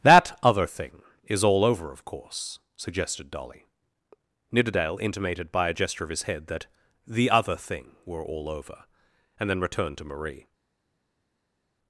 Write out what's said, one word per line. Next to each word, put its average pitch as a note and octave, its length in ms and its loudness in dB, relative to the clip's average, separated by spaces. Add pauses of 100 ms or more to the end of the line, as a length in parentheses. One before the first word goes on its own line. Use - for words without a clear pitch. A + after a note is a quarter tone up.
"That E3+ 380 8
other G2+ 240 4
thing - 380 -12 (220)
is G#2 180 0
all G2 200 6
over F#2 280 0
of C2 140 -20
course," - 520 -12 (180)
suggested E2 540 -6
Dolly. C2 380 -12 (840)
Nidderdale G2+ 480 0
intimated F#2 520 -4
by F2+ 180 2
a E2+ 60 -2
gesture - 300 -4
of D#2 40 -14
his E2 140 -6
head D#2 240 -6
that D#2+ 180 -8 (400)
the A#2 240 2
other A2 260 4
thing - 480 -10
were E2 220 -8
all D#2 240 -6
over, - 360 -10 (540)
and G#2+ 80 -2
then F#2+ 140 0
returned E2+ 380 -4
to - 60 -14
Marie. C#2+ 420 -10 (1400)